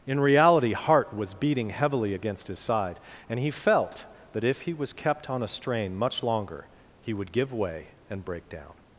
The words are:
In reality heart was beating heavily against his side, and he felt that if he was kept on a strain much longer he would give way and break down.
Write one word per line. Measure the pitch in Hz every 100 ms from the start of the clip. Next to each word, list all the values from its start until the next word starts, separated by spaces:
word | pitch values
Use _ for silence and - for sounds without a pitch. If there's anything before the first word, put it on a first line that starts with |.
In | - 139
reality | 139 143 170 165 123
heart | 101 - 156 -
was | 104 101
beating | - 147 135 110
heavily | 92 143 139 104
against | 95 107 98 -
his | 90
side, | - 113 95 85 - - -
and | 117
he | 147
felt | 139 - 196 92 - - - -
that | 107
if | 117 135
he | -
was | 160 139
kept | - 160 147 -
on | 131
a | 113
strain | - - 117 98 92
much | 120 -
longer | 120 113 95 76 - - - _
he | -
would | 101 92
give | 113 135
way | 120 95 80 73 - _
and | 98
break | 92 85 -
down. | 82 73 - _